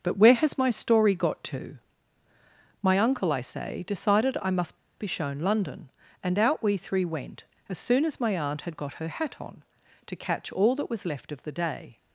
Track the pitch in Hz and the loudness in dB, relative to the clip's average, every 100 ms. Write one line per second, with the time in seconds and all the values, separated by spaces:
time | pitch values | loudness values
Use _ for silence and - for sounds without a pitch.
0 | 175 202 220 247 302 - 262 - - 226 | -2 6 8 8 2 2 0 0 2 4
1 | 214 180 165 - - 127 101 - _ _ | 4 2 0 -2 -8 -8 -8 -14 _ _
2 | _ _ _ _ _ _ _ _ 190 190 | _ _ _ _ _ _ _ _ 2 4
3 | 233 269 175 139 147 - 120 160 175 196 | 2 2 0 0 -4 -6 -6 -6 -6 -2
4 | - 208 254 247 190 185 170 - _ _ | 2 4 2 -2 0 0 -2 -8 _ _
5 | 196 - 147 139 175 214 156 - - _ | -8 -4 -4 -2 0 0 -2 -6 -16 _
6 | - _ 180 180 226 311 208 202 - 190 | -20 _ -2 2 2 2 0 -2 -2 -2
7 | 180 156 117 113 - _ - 185 - 254 | 0 -4 -8 -14 -20 _ -10 -8 2 2
8 | 311 - 226 185 147 147 - 160 147 - | 2 -2 -2 0 -2 -4 -6 -6 -8 -6
9 | 160 - 311 - - 147 _ _ _ _ | -8 -4 -6 -6 -12 -12 _ _ _ _
10 | - - - 170 - - 214 254 294 226 | -12 -8 -2 -4 -4 2 2 2 -4 -4
11 | 175 143 - 139 151 143 170 127 127 - | -4 -6 -8 -10 -8 -4 -4 -4 -12 -20
12 | _ | _